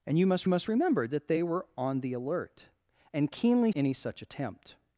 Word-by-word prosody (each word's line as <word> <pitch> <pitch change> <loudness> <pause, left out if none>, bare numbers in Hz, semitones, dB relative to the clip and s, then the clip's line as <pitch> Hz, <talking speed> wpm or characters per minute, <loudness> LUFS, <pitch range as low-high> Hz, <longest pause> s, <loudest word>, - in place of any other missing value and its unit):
And 145 - +1
you 180 - +6
must 185 0 +2
must 180 +3 +2
remember 260 - +3
that 150 +1 -4
they 160 0 +2
were 175 +2 -1
on 130 +1 -1
the 130 -1 -4
alert, 125 +3 -5 0.5
and 150 -1 0
keenly 235 -1 +4
any 140 -1 +1
such 135 +1 -7
attempt. - - -10
160 Hz, 195 wpm, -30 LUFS, 135-190 Hz, 0.5 s, you